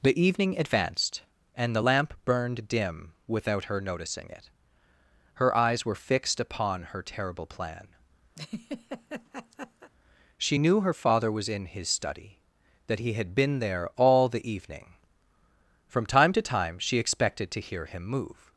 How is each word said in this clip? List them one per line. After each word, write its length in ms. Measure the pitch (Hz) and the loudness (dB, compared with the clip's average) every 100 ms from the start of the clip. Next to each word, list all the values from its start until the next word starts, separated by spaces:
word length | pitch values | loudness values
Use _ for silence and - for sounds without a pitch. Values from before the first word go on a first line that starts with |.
The 160 | 135 139 | 4 4
evening 380 | 180 185 190 185 | 2 4 0 0
advanced, 640 | 151 107 85 85 - - _ _ _ | 0 0 0 -2 -2 -4 _ _ _
and 220 | - 120 | -4 -2
the 80 | 113 | 2
lamp 320 | 120 135 151 - | 4 2 0 -4
burned 460 | - 123 123 117 107 | 0 0 0 -4 -2
dim 420 | 117 98 78 82 _ - | -2 -2 -6 -16 _ -4
without 380 | 113 110 101 | -2 0 -2
her 160 | - 101 | -2 -4
noticing 480 | 98 85 85 - - | -4 -6 -8 -10 -12
it; 200 | - - _ _ _ _ _ _ _ _ | -18 -20 _ _ _ _ _ _ _ _
her 200 | - 127 | 2 4
eyes 300 | 117 117 117 | 4 2 2
were 240 | 113 98 - | -2 -6 0
fixed 320 | 131 - - | 0 0 -4
upon 440 | 120 - 104 92 | -4 -2 -2 -4
her 180 | 85 95 | -8 -10
terrible 420 | - - 95 87 | -10 -8 -6 -6
plan. 440 | 82 - 85 82 - _ _ _ _ - 151 220 - 285 _ 269 _ 262 _ 277 - - 262 _ - _ _ _ _ _ | -12 -10 -10 -10 -18 _ _ _ _ -18 -12 -12 -12 -14 _ -16 _ -16 _ -18 -18 -18 -18 _ -20 _ _ _ _ _
She 200 | - 143 | 0 2
knew 260 | 156 208 | 4 4
her 120 | 190 | 2
father 380 | 160 120 113 113 | 0 4 4 2
was 160 | 107 101 | -2 -4
in 180 | 101 90 | -6 -8
his 220 | 98 87 | -8 -4
study, 500 | - 78 - - _ _ _ _ _ - | -4 -4 -8 -14 _ _ _ _ _ -6
that 140 | 107 | -2
he 140 | 120 | -2
had 200 | 110 92 | -2 -2
been 240 | 98 135 139 | 2 2 0
there 300 | 107 90 87 - | -2 -2 -4 4
all 320 | 127 131 127 | 6 8 6
the 200 | 120 117 | 0 -4
evening; 460 | 101 - 78 - - _ _ _ _ _ _ _ _ _ | -8 -10 -16 -18 -20 _ _ _ _ _ _ _ _ _
from 180 | 127 110 | -4 2
time 260 | 135 160 | 6 6
to 80 | 202 | 4
time 360 | 214 113 82 90 | 0 -2 -2 -4
she 220 | - 120 | -2 0
expected 500 | - - 107 - 95 | 0 0 0 0 -8
to 160 | 110 - | -6 -8
hear 200 | 90 78 | -10 -8
him 200 | 90 92 | -10 -6
move. 400 | 135 95 - _ | -6 -6 -14 _